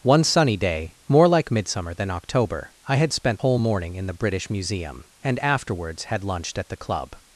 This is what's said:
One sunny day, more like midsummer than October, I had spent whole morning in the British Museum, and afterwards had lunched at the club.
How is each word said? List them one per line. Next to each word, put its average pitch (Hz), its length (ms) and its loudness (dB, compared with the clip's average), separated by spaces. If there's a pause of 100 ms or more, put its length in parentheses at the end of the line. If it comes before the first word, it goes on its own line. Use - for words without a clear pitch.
One 147 200 6
sunny 139 340 2
day, 82 380 -2 (120)
more 151 200 8
like 170 240 2
midsummer 92 420 -2
than 98 160 -4
October, 90 640 -2 (140)
I 135 80 0
had 151 180 2
spent 117 260 -2
whole 127 220 2
morning 98 380 0
in 95 120 -6
the 92 60 -6
British 95 360 -2
Museum, 87 560 -6 (180)
and 127 160 -2
afterwards 90 680 -4
had 104 200 -4
lunched 92 340 -6
at 95 80 -6
the - 80 -8
club. 78 400 -6 (200)